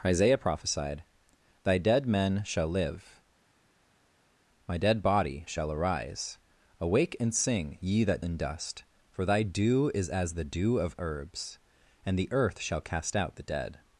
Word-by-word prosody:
Isaiah 90 -3 +6
prophesied, 70 +2 -2 0.6
"Thy 95 -1 +4
dead 110 +8 +4
men 100 -2 +2
shall 85 -5 -1
live, 90 +1 -4 1.5
my 85 - -3
dead 105 +3 +3
body 95 -7 +2
shall 75 -2 -3
arise. 85 +4 -3 0.4
Awake 85 - +3
and 115 -1 +1
sing, 105 - +1
ye 100 +5 +2
that 100 -6 +1
in 85 0 -4
dust: 80 -3 -6 0.3
for 95 - -3
thy 100 +2 +4
dew 115 - +3
is 100 -3 -1
as 90 -2 -2
the 85 -1 -4
dew 90 - +1
of 85 -3 -2
herbs, 75 -5 -7 0.5
and 95 -1 0
the 95 - -1
earth 125 -4 +1
shall - - -2
cast - - -3
out - - -1
the - - -13
dead." - - -6
95 Hz, 155 wpm, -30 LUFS, 85-105 Hz, 1.5 s, Isaiah